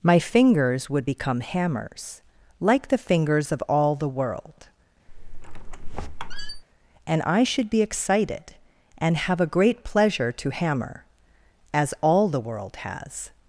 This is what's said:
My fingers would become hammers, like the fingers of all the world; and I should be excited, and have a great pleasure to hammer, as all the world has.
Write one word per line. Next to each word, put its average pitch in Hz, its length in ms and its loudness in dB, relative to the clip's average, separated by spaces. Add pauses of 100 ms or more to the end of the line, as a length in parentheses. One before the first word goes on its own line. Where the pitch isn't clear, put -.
My 175 140 6
fingers 160 720 4
would 139 160 0
become 127 380 -2
hammers, - 800 -6 (400)
like 233 260 2
the 262 100 2
fingers 151 540 0
of 151 120 -2
all 147 340 2
the 151 100 -4
world; 127 600 -6 (2500)
and 160 160 0
I 196 220 2
should 254 280 0
be 220 120 2
excited, - 720 -2 (440)
and 165 200 2
have 175 240 0
a 165 120 0
great 208 300 2
pleasure 202 480 2
to 135 200 -6
hammer, 147 520 -4 (680)
as 147 300 0
all 180 260 4
the 143 120 0
world 107 360 -10
has. - 540 -12 (180)